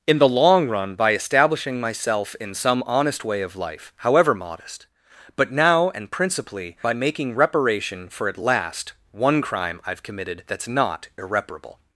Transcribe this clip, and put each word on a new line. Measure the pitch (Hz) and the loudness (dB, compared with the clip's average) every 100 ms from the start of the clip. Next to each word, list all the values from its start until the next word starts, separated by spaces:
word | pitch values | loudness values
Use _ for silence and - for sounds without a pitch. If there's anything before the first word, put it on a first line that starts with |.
| - | 2
"In | 156 | 6
the | 139 | 6
long | 123 165 185 139 | 6 6 6 2
run, | 104 98 | -2 -4
by | 95 110 | 0 2
establishing | 104 - 139 151 156 139 127 | 2 2 4 4 2 -4 -4
myself | 117 110 - 107 101 - | -6 -4 -2 -2 -4 -10
in | 104 | -10
some | 98 131 127 117 | -2 0 0 0
honest | 127 147 - | 0 0 -2
way | 113 101 | -4 -2
of | 92 | -4
life, | 95 85 78 - _ | -6 -8 -8 -18 _
however | 117 147 156 | 4 6 4
modest; | 104 87 82 - - - _ _ - - | 2 -4 -12 -14 -18 -20 _ _ -20 -14
but | - 135 | -2 -2
now, | 135 165 165 180 | 4 4 4 2
and | 202 208 | -2 -10
principally, | - 185 - - 101 87 - | -4 -2 -2 -8 -10 -10 -6
by | 117 | -4
making | 120 135 151 135 | 0 -2 -2 -4
reparation | 113 139 160 123 107 - 92 90 | 2 2 2 0 0 -4 -10 -14
for | - 104 | -6 -6
at | 92 | -2
last | 117 120 82 - - - _ | 0 0 -2 -10 -14 -18 _
one | 101 131 151 | -2 2 2
crime | 131 101 87 85 | 0 -4 -4 -6
I've | - 92 | -10 -10
committed | - 101 90 85 - | -10 -10 -10 -10 -10
that's | 98 - | -10 -4
not | 131 113 80 - - | -2 -2 -4 -12 -14
irreparable." | 92 104 - 80 57 - _ | -4 -4 -4 -14 -16 -20 _